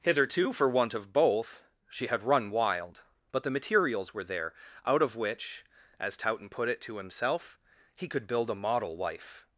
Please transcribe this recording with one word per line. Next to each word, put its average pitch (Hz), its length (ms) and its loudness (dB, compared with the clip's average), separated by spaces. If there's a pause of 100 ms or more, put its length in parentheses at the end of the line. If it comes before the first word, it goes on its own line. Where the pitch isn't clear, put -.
Hitherto, 170 500 2
for 143 160 2
want 123 280 2
of 101 180 -8
both, 113 500 2 (240)
she - 200 -6
had 107 160 -2
run 120 260 4
wild; 98 540 0 (300)
but 131 100 -2
the 139 80 -4
materials 135 600 2
were 101 100 -6
there, 85 300 -4 (320)
out 139 160 4
of 117 160 0
which, - 480 -6 (340)
as 98 160 -6
Towton 107 320 -4
put 117 220 -4
it 120 140 -4
to 107 160 -10
himself, 120 600 -6 (380)
he 180 100 -10
could 120 180 -6
build 117 240 -2
a 107 60 -2
model 104 400 -2
wife. 85 500 -8 (120)